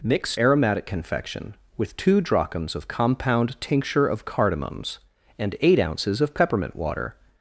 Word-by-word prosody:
Mix - - 0
aromatic 125 -4 +4
confection 90 -6 -7 0.2
with - - -4
two 195 +2 +4
drachms 85 - -1
of - - -8
compound 120 0 0
tincture 140 0 +1
of 110 +1 -3
cardamoms, 80 -9 -2 0.4
and 105 -1 -3
eight 175 +5 +6
ounces 100 - -1
of 150 0 0
peppermint 175 -2 +1
water. - - -5
120 Hz, 140 wpm, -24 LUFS, 100-145 Hz, 0.4 s, eight